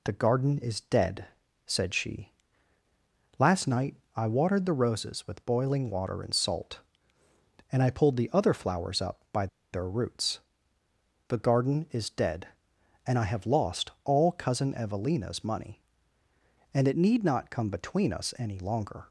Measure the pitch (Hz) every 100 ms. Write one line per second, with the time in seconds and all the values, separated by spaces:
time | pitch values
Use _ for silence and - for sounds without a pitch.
0 | - 101 113 131 139 143 120 104 _ 120
1 | 90 95 - _ _ _ - - 92 -
2 | - - 101 _ _ _ _ _ _ _
3 | _ _ _ - 135 190 - 123 139 -
4 | _ - 113 117 175 196 185 143 120 110
5 | - - - - - 120 135 139 127 95
6 | 95 95 92 - - 85 - - _ _
7 | _ _ _ _ _ - _ 131 127 -
8 | 147 120 117 185 208 143 98 90 90 95
9 | 92 - _ 107 98 _ _ 92 90 104
10 | 110 - - - _ _ _ _ _ _
11 | _ _ _ 117 123 120 127 147 160 120
12 | 104 - 98 82 - _ _ _ _ _
13 | - 123 101 104 101 147 98 101 - -
14 | - 139 170 - - 127 135 - 110 101
15 | 117 165 90 - 107 107 - - _ _
16 | _ _ _ _ _ _ _ 139 135 156
17 | 190 240 190 123 - - 107 95 - -
18 | - 85 - - 113 95 90 113 104 -
19 | -